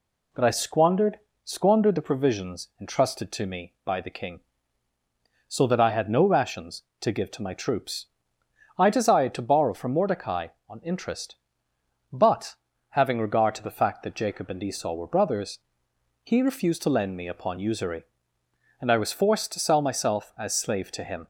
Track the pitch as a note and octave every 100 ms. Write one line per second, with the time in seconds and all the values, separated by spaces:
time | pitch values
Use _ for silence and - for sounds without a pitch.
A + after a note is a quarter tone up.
0 | _ _ _ - B2 - - D#3 E3 F#3+
1 | G#3+ - _ _ - - F#3 A3 G#3 E3+
2 | - C3+ C#3 G#2 F#2 F2 - _ G2 -
3 | C3 - G#2+ - G2 F2+ F2 _ - F#2
4 | F2+ - F#2 E2+ _ _ _ _ _ _
5 | _ _ _ _ _ - C3 A#2+ A2+ A2
6 | G#2 A#2 G3 D#3+ B2 - E2+ - _ _
7 | A#2+ A2 F#2+ - F#2+ F#2 - G2+ - -
8 | - _ _ _ _ _ _ - F#3+ B3
9 | A3+ F3+ B2+ - A#2+ C#3+ C3+ F#2 B2+ C#3+
10 | G3 F3+ - F2 E2+ _ _ A2 E3 F3+
11 | - E2 - - _ _ _ _ _ _
12 | _ B2+ A3 E3 - - _ _ _ -
13 | C3 A#2+ G#2+ A2+ A2 - G#2 - A2 -
14 | G2+ - G#2+ - F#2+ F#2 G2 - F2+ E2+
15 | E2+ F3 G3 G#2+ G2 - _ _ _ _
16 | _ _ - A#3+ C4 - F3 D#3+ E3 B2+
17 | G2 F2+ F2 - - F2+ G#2 A2 F2+ E2
18 | _ _ _ _ _ _ _ _ B2 A2+
19 | G#2 - G3+ G#3+ - - - D#3 C#3 B2+
20 | B2+ G#2+ - - G#2+ - - G2+ F2+ -
21 | F2+ F2